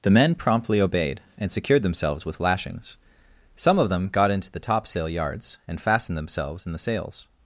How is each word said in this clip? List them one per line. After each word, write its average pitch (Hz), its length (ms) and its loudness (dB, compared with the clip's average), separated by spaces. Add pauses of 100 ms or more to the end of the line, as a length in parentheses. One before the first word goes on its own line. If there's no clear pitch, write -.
The 104 60 2
men 135 260 6
promptly 110 460 0
obeyed, 85 400 0 (160)
and 98 140 -4
secured 139 320 2
themselves 80 420 -2
with 78 140 -6
lashings; 90 580 -2 (580)
some 190 220 4
of 131 120 2
them 92 180 0
got 101 240 2
into 98 200 -2
the - 80 -10
topsail 110 480 -2
yards, 82 600 -6
and 82 120 -8
fastened 107 380 0
themselves 78 480 -6
in 85 60 -6
the 82 80 -6
sails. - 480 -6 (180)